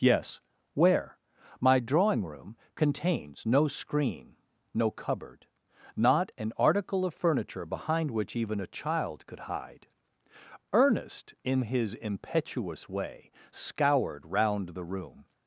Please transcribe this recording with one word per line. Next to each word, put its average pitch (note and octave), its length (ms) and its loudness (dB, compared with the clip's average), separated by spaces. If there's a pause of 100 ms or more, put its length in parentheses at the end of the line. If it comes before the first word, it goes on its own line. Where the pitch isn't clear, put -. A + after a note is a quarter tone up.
Yes, A#2 380 4 (340)
where? D3+ 460 2 (400)
My C3 180 4
drawing C3+ 460 2
room D#2 340 -10 (160)
contains C#3+ 720 -2
no C3+ 220 4
screen, A2+ 680 -4 (380)
no A2+ 160 2
cupboard. D#2+ 580 -8 (460)
Not C3+ 440 2
an A2 180 -4
article F#3 480 2
of F3+ 100 -2
furniture A2+ 520 0
behind D3+ 440 -2
which A2 240 -2
even G#2+ 280 -2
a - 120 -8
child B2 520 -4
could - 140 -14
hide. C2 480 -8 (840)
Ernest, A#3+ 640 2 (100)
in C3 200 2
his A2 320 0
impetuous G2+ 920 -4
way, E2+ 420 -6 (220)
scoured G#2+ 720 0
round G2+ 460 0
the F2 140 -8
room. E2+ 420 -8 (200)